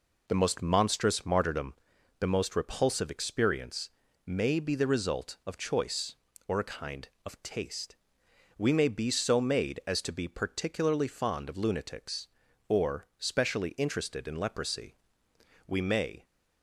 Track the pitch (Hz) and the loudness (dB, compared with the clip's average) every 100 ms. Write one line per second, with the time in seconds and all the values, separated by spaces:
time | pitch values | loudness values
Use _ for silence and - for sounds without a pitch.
0 | _ _ _ 95 92 - 85 92 107 - | _ _ _ 4 4 2 4 4 4 2
1 | 107 - - 92 87 76 67 - _ _ | 0 0 2 4 4 -2 -6 -12 _ _
2 | _ _ 92 95 92 85 - - 131 - | _ _ 2 2 2 -2 -4 0 0 2
3 | 82 - - - 110 71 64 - - _ | -4 -4 -6 2 2 0 -6 -10 -10 _
4 | _ _ - 92 113 160 147 139 135 131 | _ _ -6 0 2 0 0 0 2 2
5 | 90 69 - - - - - 131 64 - | 2 -2 -4 -12 -12 -8 -2 0 0 -4
6 | - - _ - - 95 - - 73 69 | -6 -12 _ -18 -2 -2 -2 -8 -8 -10
7 | - _ - - - - 85 - - - | -14 _ -16 -12 -8 -8 -6 -8 -10 -16
8 | _ _ _ _ _ - 107 156 147 107 | _ _ _ _ _ 0 4 4 4 2
9 | 113 - - 120 127 139 71 67 - 92 | -2 0 4 4 4 0 0 -4 -4 -2
10 | - 85 85 - 101 - 160 - 160 151 | -4 -6 -6 -4 -4 -4 -6 0 0 2
11 | 143 - 120 76 71 82 110 85 - - | -2 -2 -2 -2 -6 -2 0 0 -4 -12
12 | - - - _ _ _ _ 107 80 71 | -8 -10 -10 _ _ _ _ 2 4 -2
13 | - _ - - 123 110 87 - 143 - | -10 _ -2 0 0 0 -4 -2 -2 -2
14 | - 67 76 78 104 - 76 - - _ | -6 -8 -6 -4 -4 -4 -4 -6 -8 _
15 | _ _ _ _ _ _ - 95 95 107 | _ _ _ _ _ _ -2 0 2 2
16 | 71 - _ _ _ _ | 0 -6 _ _ _ _